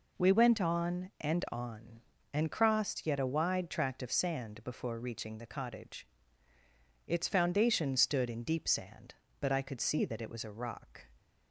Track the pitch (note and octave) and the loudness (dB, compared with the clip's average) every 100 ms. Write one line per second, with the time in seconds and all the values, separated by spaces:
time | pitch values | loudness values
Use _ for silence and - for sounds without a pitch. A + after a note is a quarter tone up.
0 | _ - F3+ F#3+ A#3+ A3+ F3 E3+ F3 F3+ | _ 2 4 8 6 6 2 2 0 -2
1 | F#3 _ D3 F3 - A#2+ A#2+ A2 A2+ A2+ | -6 _ 0 2 0 -2 -4 -6 -14 -18
2 | _ _ _ D3 D#3 - A3 G#3+ G#3 - | _ _ _ -2 -2 2 2 4 0 -4
3 | D#3 C#3 C3 C#3+ E3+ F#3 F3 - C3+ C3 | -2 0 0 2 2 0 -2 -2 -2 -2
4 | B2+ - F3+ D3+ A2+ A2 A#2+ - B2 A#2 | -2 0 0 -2 -6 -8 -8 -4 -4 -4
5 | B2 A2+ A2 A2 A#2 - B2+ G2+ G#2 - | -4 -6 -8 -8 -8 -6 -6 -8 -12 -14
6 | - _ _ _ _ _ _ _ _ _ | -16 _ _ _ _ _ _ _ _ _
7 | - E3 - F#3+ F3 F3+ A#3 - C#3+ C3 | -4 -2 0 2 2 4 2 2 0 2
8 | - C#3 A#2+ A#2 A#2 D#3+ - - F#2+ A2 | 2 2 0 -4 -2 -2 0 -2 -4 -16
9 | G#2+ - _ _ C3+ C3+ C3+ B2+ - D3+ | -20 -20 _ _ 0 0 -2 -2 0 2
10 | A3+ G#2+ A2 A#2 A2 G#2 A#2+ - - - | 0 -2 -6 -6 -8 -6 -6 -6 -12 -20
11 | - - _ _ _ | -20 -20 _ _ _